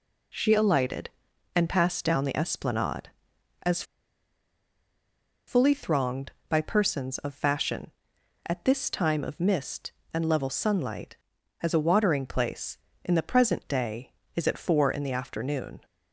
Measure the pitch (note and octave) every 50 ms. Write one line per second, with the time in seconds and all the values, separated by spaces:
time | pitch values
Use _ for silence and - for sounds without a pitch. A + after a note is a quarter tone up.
0 | _ _ _ _ _ _ - - - G#3+ G#3+ G#3 A3 G#3 E3+ C#3 B2+ B2 - -
1 | E3+ - _ _ _ _ _ _ _ _ _ F3 E3+ E3 - F#3 E3+ F3 - -
2 | - E3 E3 C3+ C#3 C#3+ - - E3+ - - - - C3 A2+ A2 G#2 D2 - -
3 | - - _ _ _ _ _ _ _ _ _ _ - F3+ F3 - - _ _ _
4 | _ _ _ _ _ _ _ _ _ _ _ _ _ _ _ _ _ _ _ _
5 | _ _ _ _ _ _ _ _ _ - - B3 B3+ C#4+ C#4+ - - - D#3+ C#3
6 | C3 B2+ B2+ C3+ C#3 - _ _ _ _ D#3+ D#3 D#3 - - G#3 G3+ - - -
7 | B2+ C3 C3+ - - D3 - - - C#3+ C#3+ D3 - - B2 - - - _ _
8 | _ _ _ _ _ _ _ _ _ - F3 - _ C4 C#4 - - - - -
9 | F#3 D#3 D3+ D3+ - - - - E3 G3 G3+ D3 - - - - - - _ _
10 | _ _ - E3 E3 D#3+ D#3+ D3+ C3+ C3+ - - - G#3+ G#3 F#3+ C#3 A#2+ G2+ F#2
11 | - _ - _ _ _ _ _ _ _ _ _ - E3 E3+ D#3+ D3+ E3 F3+ G#3+
12 | A3 F#3 D3+ C#3 C3+ C3 - C3+ B2 A2 - - - - - _ _ _ _ _
13 | _ - F3+ E3 D#3 - - B3+ B3+ - - - - _ C#3+ B2+ B2 A2 G#2+ A#2+
14 | C3+ - _ _ _ _ _ E3+ D3+ - - - - - E3 D3 C#3+ B2+ - -
15 | C#3+ C#3 B2+ B2+ C3 - - - B2 C3+ D3 C3+ - A1 - B2 _ _ _ _
16 | _ _